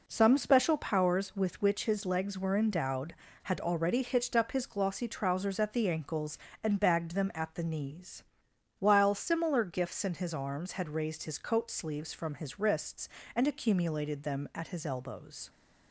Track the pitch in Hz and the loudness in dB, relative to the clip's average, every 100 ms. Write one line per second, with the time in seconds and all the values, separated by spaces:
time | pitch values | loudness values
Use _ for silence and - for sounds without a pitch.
0 | _ - 226 277 - 262 - 311 - 202 | _ 4 6 6 6 6 6 0 2 2
1 | 180 180 196 196 190 - 202 202 - 208 | 4 2 -2 -2 -2 2 0 2 -2 -2
2 | 185 180 202 190 190 196 220 202 135 131 | 0 -2 -2 -4 0 2 2 0 0 -2
3 | 156 - - - - 180 - 170 165 240 | -4 -10 -20 -16 -4 -2 0 0 2 0
4 | 247 247 - 240 220 269 - 202 196 - | 0 -2 2 0 0 -2 -4 -2 -2 -2
5 | 226 - 196 185 196 190 214 240 208 160 | -6 -2 0 0 -2 -2 0 0 0 -2
6 | 143 156 151 - - - 214 202 196 170 | -2 -4 -4 -8 -18 -4 0 2 4 2
7 | 170 175 196 - 160 - 165 156 139 156 | 0 -2 -2 -2 -6 -4 -2 -2 -4 -8
8 | 180 - - _ _ _ _ _ 196 202 | -16 -18 -20 _ _ _ _ _ 4 6
9 | 202 202 - 330 330 269 190 180 175 - | 6 2 0 0 2 2 0 -2 -2 -2
10 | 190 170 175 147 139 139 180 - 156 156 | -4 -2 -4 -2 -4 -4 -6 -6 -4 -2
11 | 156 160 - - - 226 226 - 160 147 | -2 -4 -8 -8 0 0 0 -8 -4 -6
12 | 156 - 160 147 139 - 214 156 - - | -6 -6 -6 -6 -8 -2 0 0 -4 -12
13 | - - - - 269 - 233 185 170 151 | -16 -16 -6 0 0 0 2 2 2 0
14 | 147 143 147 139 143 - 165 170 151 127 | -2 -2 -2 -2 -4 -8 -8 -6 -4 -4
15 | 131 98 - - - _ _ _ _ | -6 -10 -12 -16 -16 _ _ _ _